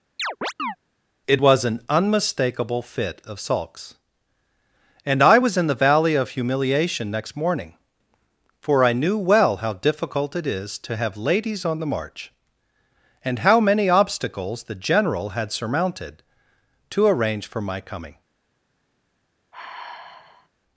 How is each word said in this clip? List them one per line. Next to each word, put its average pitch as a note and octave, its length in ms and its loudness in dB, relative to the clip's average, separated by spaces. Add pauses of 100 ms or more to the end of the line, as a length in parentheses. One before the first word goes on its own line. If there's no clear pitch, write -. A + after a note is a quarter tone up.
(1300)
It C3+ 140 2
was C3+ 240 6
an A#2+ 260 -4
unmistakable C#3+ 920 0
fit G#2 440 -6
of G#2 140 -12
sulks, - 560 -6 (1080)
and C3+ 180 4
I F#3+ 160 8
was B3 180 2
in F3 120 2
the C3 100 0
valley D3+ 380 4
of C3 140 0
humiliation C3+ 840 -2
next A2 240 -8
morning, D3 420 -4 (840)
for C3+ 240 4
I A#2+ 80 6
knew E3 280 0
well F3+ 380 4
how A2 160 -4
difficult C#3+ 640 -2
it D#3+ 120 -4
is G2+ 320 -4
to - 160 -6
have G#2+ 200 -4
ladies F#3+ 480 -2
on D#3+ 140 -2
the D#3+ 80 -6
march, F2 460 -8 (920)
and B2+ 160 -2
how A3 200 6
many G#3 280 4
obstacles B2 760 0
the G#2+ 100 -10
general G#2+ 560 0
had G#2+ 220 -6
surmounted C3 720 -4 (680)
to G#3 160 2
arrange A2 400 2
for - 160 -8
my F#2+ 200 -6
coming. E2 340 -12 (2500)